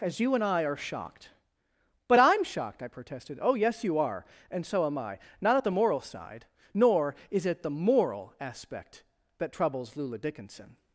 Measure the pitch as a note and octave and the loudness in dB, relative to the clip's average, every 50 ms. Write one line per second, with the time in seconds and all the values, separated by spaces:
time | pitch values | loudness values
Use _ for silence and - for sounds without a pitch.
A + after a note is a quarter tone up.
0 | - F3+ - - A3+ C4 C4+ A#3+ G#3+ G3+ F#3 E3+ D#3+ C#3+ C#3+ - - - D#3 A#2+ | -2 -4 -2 0 0 2 2 2 2 2 2 0 0 0 -2 -4 -6 -8 -8 -8
1 | F2+ D2+ - - - - _ _ _ _ _ _ _ _ _ _ _ _ _ _ | -8 -10 -14 -18 -20 -20 _ _ _ _ _ _ _ _ _ _ _ _ _ _
2 | _ - B3 A#3+ B3+ D4+ F#4+ A4 F#4 - - E3+ B2+ G#2 - - B2+ A#2+ - C3 | _ 6 8 8 8 8 6 4 0 -2 -4 -6 -6 -6 -8 -10 -12 -12 -12 -14
3 | A#2+ - C#3+ B2 - - C#3+ - D3 A#3 C#4 A3 G#3 A#3 A3+ - - F#3+ D#3 D3+ | -14 -12 -14 -14 -12 -14 -10 -2 0 0 2 2 2 0 0 -2 -4 -2 0 0
4 | D3 B2 G2+ F2+ - - - - - _ - F3+ E3 - - F#3+ D#3+ D3 D3 C#3 | 0 -2 -4 -8 -10 -14 -20 -20 -16 _ -8 -8 -6 -4 -2 0 0 0 -2 -6
5 | A#2 G#2 G2 - - - - - - G#3 B3 C4+ - G#3 F3+ F#3 A3+ A3 D#3 C3 | -6 -8 -10 -12 -16 -20 -14 -2 0 2 2 2 2 0 0 2 2 2 0 -2
6 | - - - F#2+ E2+ G2 G#2+ A#2 - _ _ _ _ _ - G3 A#3+ A#3+ G#3 E3 | -4 -10 -16 -14 -14 -14 -16 -18 -18 _ _ _ _ _ 2 4 6 6 6 4
7 | D3 C#3+ C#3 - - _ - G3 D#3+ F#3 E3 - - D3+ C#3+ D3+ E3+ G#3+ C4 B3+ | 2 0 -4 -8 -12 _ -2 0 0 0 -2 -2 -4 -6 -4 0 2 4 6 6
8 | F#3+ C3 G2+ G2+ F#2 - _ _ D3 - A#2+ - - _ C3 G2+ - _ - - | 4 2 -2 -8 -10 -14 _ _ -10 -10 -10 -12 -16 _ -12 -12 -12 _ -20 -20
9 | _ _ _ _ _ _ _ _ E3+ D3+ - - F3+ D#3 C3 C3 B2 A2 - D3 | _ _ _ _ _ _ _ _ -8 -8 -2 -2 -2 -2 -2 -4 -8 -8 -8 -8
10 | C#3+ B2+ A#2 G#2+ - D3+ D3+ - G#2 G2 - - G3+ - - _ _ _ | -6 -6 -6 -6 -6 -8 -8 -8 -16 -16 -16 -20 -20 -20 -20 _ _ _